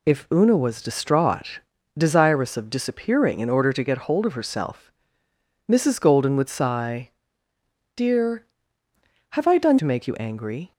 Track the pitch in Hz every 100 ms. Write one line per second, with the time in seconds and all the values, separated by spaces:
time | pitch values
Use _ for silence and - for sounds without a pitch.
0 | - 139 - 165 220 196 123 113 - -
1 | - 151 156 92 - - _ _ _ -
2 | 160 160 156 147 127 - 110 131 - -
3 | - 269 190 85 117 131 135 131 131 123
4 | - 160 220 123 - 113 90 - _ _
5 | _ _ _ _ _ _ - 247 277 240
6 | 160 139 135 139 135 - 127 120 117 117
7 | 123 _ _ _ _ _ _ _ _ -
8 | 240 240 233 226 _ _ _ _ _ _
9 | _ _ _ 294 339 359 320 262 151 123
10 | - - 113 110 110 117 180